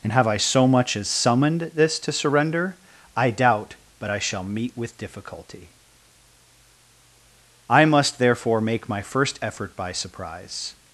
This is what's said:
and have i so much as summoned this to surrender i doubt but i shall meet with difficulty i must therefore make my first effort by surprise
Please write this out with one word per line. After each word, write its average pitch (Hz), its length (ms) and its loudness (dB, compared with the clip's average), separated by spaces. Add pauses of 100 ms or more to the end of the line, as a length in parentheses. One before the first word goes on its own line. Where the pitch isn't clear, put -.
and 110 100 -2
have 123 140 4
i 107 100 0
so 127 300 4
much 127 280 2
as 104 120 -4
summoned 151 680 0
this 156 240 2
to - 120 -6
surrender 156 680 0 (380)
i 127 140 2
doubt 113 460 0 (260)
but 104 100 -6
i 104 80 -2
shall 95 280 -6
meet 110 320 -6
with 117 200 -10
difficulty 90 760 -16 (2000)
i 135 140 8
must 147 340 4
therefore 117 440 2
make 110 280 -4
my 104 120 -4
first 131 400 -2
effort 107 340 -8
by 90 160 -8
surprise 87 840 -12 (200)